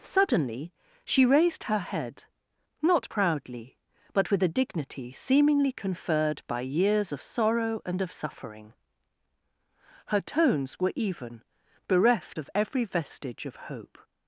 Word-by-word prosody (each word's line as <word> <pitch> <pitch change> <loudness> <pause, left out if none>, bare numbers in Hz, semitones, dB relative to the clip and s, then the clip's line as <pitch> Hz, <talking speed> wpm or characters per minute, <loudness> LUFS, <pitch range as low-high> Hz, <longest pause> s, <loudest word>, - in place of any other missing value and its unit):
Suddenly 160 - +1 0.3
she 265 -1 +5
raised 310 +6 +4
her 215 -2 +1
head, 180 - -6 0.6
not 320 -7 +3
proudly, 135 - -2 0.4
but 195 +1 +1
with 195 -1 +2
a 185 - +5
dignity 150 - -3
seemingly 285 - +4
conferred 165 - -2
by 120 0 -3
years 190 +8 +1
of 145 - -6
sorrow 225 -1 0
and 180 +1 -2
of 185 - -3
suffering. 110 -7 -8 1.3
Her 205 -2 +1
tones 235 - +1
were 185 0 +1
even, 125 - -5 0.4
bereft 190 -3 +3
of 150 - -7
every 215 +5 0
vestige 160 - -4
of - - -8
hope. - - -12
190 Hz, 125 wpm, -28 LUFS, 145-235 Hz, 1.3 s, she